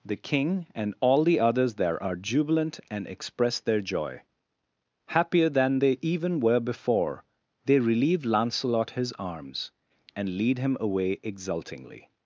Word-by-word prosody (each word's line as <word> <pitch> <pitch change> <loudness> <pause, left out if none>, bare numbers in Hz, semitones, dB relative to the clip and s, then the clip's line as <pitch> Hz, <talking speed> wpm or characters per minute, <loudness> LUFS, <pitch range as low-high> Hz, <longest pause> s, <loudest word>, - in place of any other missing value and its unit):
The 105 - -3
King 160 - -1
and 105 -2 -3
all 135 +4 +5
the 170 +1 +4
others 115 +1 +3
there 85 -5 -1
are 95 -2 -3
jubilant 155 - 0
and 105 -2 -6
express 120 +6 -2
their 110 -2 0
joy. 95 -1 -5 0.9
Happier 170 0 +3
than 135 -2 +3
they 135 -2 +4
even 175 0 -1
were 115 +1 +4
before, 120 0 -1 0.4
they 140 +1 +6
relieve 130 +7 +2
Lancelot 115 +1 +1
his 125 -1 -3
arms, 80 -9 -7 0.4
and 100 -2 -4
lead 120 +5 +2
him 135 +1 0
away 95 -2 -1
exultingly. 95 - -8
120 Hz, 140 wpm, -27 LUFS, 100-140 Hz, 0.9 s, they